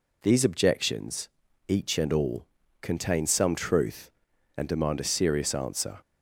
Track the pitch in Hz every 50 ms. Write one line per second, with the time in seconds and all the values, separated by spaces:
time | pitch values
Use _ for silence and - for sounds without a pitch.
0 | _ _ _ _ - 98 120 127 131 110 87 - - 92 - - - - 60 53
1 | 50 - - - - - _ _ _ _ _ _ _ - 95 101 - - - -
2 | 80 73 76 76 73 64 58 57 - _ _ _ _ _ _ _ - - 87 80
3 | - - 90 80 78 78 - - 101 90 82 - - - 92 85 65 53 - -
4 | - - _ _ _ _ _ _ _ _ _ - 73 78 82 80 80 76 73 71
5 | 71 - - - 95 82 73 73 71 - - 71 67 60 - - - - 50 -
6 | _ _ _ _